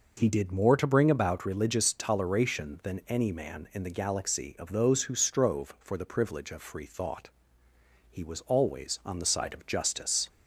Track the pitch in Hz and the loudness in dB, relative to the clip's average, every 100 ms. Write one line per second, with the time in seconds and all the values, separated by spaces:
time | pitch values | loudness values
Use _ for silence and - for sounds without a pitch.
0 | _ - 113 104 95 95 110 135 143 135 | _ 0 2 2 0 4 6 6 6 6
1 | 151 135 95 90 98 95 113 113 - - | 6 4 2 0 -2 0 2 2 0 0
2 | - 104 90 101 127 - 76 73 98 92 | -2 0 2 2 2 0 -8 -8 -6 -8
3 | - 120 113 82 76 80 - 104 92 90 | -4 0 0 -2 -8 -12 -10 -8 -6 -4
4 | 98 98 - - 69 - - 104 120 131 | -2 -2 -2 -6 -6 -12 -6 2 4 4
5 | - 123 - - 123 71 69 - - 92 | 0 -2 0 2 2 0 -6 -14 -8 -8
6 | 87 - 113 76 71 80 - 78 71 - | -4 -2 -2 -2 -10 -14 -12 -12 -12 -8
7 | 87 - - _ _ _ _ _ _ _ | -6 -6 -14 _ _ _ _ _ _ _
8 | _ - 80 78 - 131 123 65 69 - | _ -12 -10 -10 0 2 2 -2 -8 -8
9 | - 90 85 - - 80 - 87 - - | -6 -4 -2 -2 -2 -8 -4 -2 -2 -4
10 | - - - _ | -4 -2 -4 _